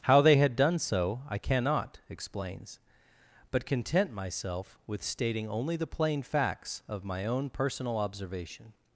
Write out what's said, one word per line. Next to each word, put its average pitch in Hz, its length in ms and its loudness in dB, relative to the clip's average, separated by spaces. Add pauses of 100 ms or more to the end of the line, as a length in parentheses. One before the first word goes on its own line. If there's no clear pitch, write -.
How 139 160 8
they 147 160 8
had 139 180 4
done 160 240 4
so 101 500 0
I 104 80 -4
cannot 131 600 0 (100)
explains, 95 720 -10 (720)
but 127 140 0
content 147 460 0
myself 95 760 -6
with 107 160 -4
stating 110 440 -2
only 123 280 -2
the 160 100 -2
plain 151 380 -2
facts - 640 -2
of 98 160 -6
my 95 220 -4
own 127 240 -2
personal 127 480 -4
observation. 101 760 -6 (220)